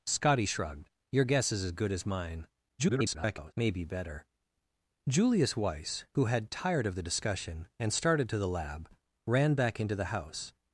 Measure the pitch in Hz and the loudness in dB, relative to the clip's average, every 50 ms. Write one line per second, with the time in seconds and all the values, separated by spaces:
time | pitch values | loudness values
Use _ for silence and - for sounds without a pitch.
0 | _ - - - - 151 143 123 104 95 - - 95 78 69 73 - _ _ _ | _ -4 -4 2 4 4 4 4 2 0 -2 -4 -4 -6 -8 -12 -16 _ _ _
1 | _ _ - 135 135 120 143 135 120 - 113 101 95 90 87 - 110 101 98 90 | _ _ 0 2 2 4 2 2 2 0 -2 -2 -2 -4 -2 -2 -2 -2 -2 -2
2 | - 104 95 92 87 82 85 82 80 _ _ _ _ _ _ - 135 196 123 135 | -2 -4 -4 -4 -4 -6 -8 -10 -12 _ _ _ _ _ _ 0 2 2 4 4
3 | 123 - - - 107 110 - - 71 - _ 117 117 110 90 92 85 78 92 90 | 2 0 0 -2 -2 -2 -2 -4 -14 -8 _ 0 0 0 0 -2 -6 -6 -6 -6
4 | 90 82 73 73 - _ _ _ _ _ _ _ _ _ _ _ _ _ _ _ | -6 -6 -10 -12 -14 _ _ _ _ _ _ _ _ _ _ _ _ _ _ _
5 | _ 143 127 160 220 254 240 196 139 - - 117 104 95 78 76 78 - - - | _ 0 4 4 4 6 6 4 4 2 2 0 0 0 -2 -4 -8 -8 -8 -8
6 | - _ _ 143 131 110 123 117 110 - - - - 185 180 147 113 101 90 92 | -10 _ _ 2 2 4 2 0 -2 -4 -10 -4 -2 0 0 2 0 0 -2 -2
7 | 82 82 - - - 113 95 - - - 82 80 85 - _ - 117 110 - - | -4 -4 -4 -2 -2 -2 -2 -2 -4 -8 -8 -8 -10 -12 _ -2 -2 0 0 2
8 | - 165 165 147 131 110 - 107 98 92 90 85 78 73 73 80 82 - - _ | 2 2 2 2 2 0 0 0 0 0 0 -2 -4 -6 -8 -10 -12 -14 -18 _
9 | _ _ _ _ _ - 117 131 143 151 147 135 127 117 - - 110 104 107 98 | _ _ _ _ _ 2 4 4 6 4 4 4 2 0 0 -2 -2 0 0 0
10 | 95 92 113 98 76 76 - - - - _ _ _ _ | 0 -2 -2 -4 -6 -6 -12 -12 -12 -12 _ _ _ _